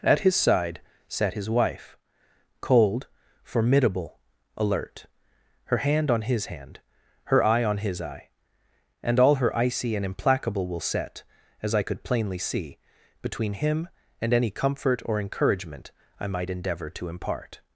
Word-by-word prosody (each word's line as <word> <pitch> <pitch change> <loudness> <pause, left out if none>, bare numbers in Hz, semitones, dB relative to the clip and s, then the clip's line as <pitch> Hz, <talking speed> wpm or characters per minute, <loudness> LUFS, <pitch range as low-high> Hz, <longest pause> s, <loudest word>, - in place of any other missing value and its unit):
At - - +6
his 190 -2 +5
side 85 - +3 0.3
sat - - -1
his 105 0 -5
wife, 120 +1 0 0.6
cold, 120 0 +4 0.4
formidable, 115 - +2 0.4
alert, 105 -2 -2 0.6
her - - +1
hand 150 0 +2
on 115 -2 +2
his 115 -2 -1
hand, 70 -6 -12 0.5
her - - +5
eye 115 +2 +4
on 105 -2 +1
his 100 -4 -3
eye, - - -9 0.7
and 120 +1 +2
all 135 +4 +8
her 130 -3 +1
icy 120 -1 0
and 100 -1 -2
implacable 100 -1 0
will 85 -1 -4
set, - - -3 0.4
as 105 +1 -2
I 105 -2 +3
could - - -6
plainly 110 -7 -1
see, 90 - -4 0.4
between 110 -2 -3
him 150 - -1 0.3
and 115 +2 0
any 120 -2 +3
comfort 135 +1 0
or 110 -2 0
encouragement 90 -7 -2 0.3
I 100 - -4
might 90 -2 -3
endeavor 90 -3 -4
to 90 - -7
impart. 85 +1 -7
110 Hz, 150 wpm, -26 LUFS, 95-125 Hz, 0.7 s, all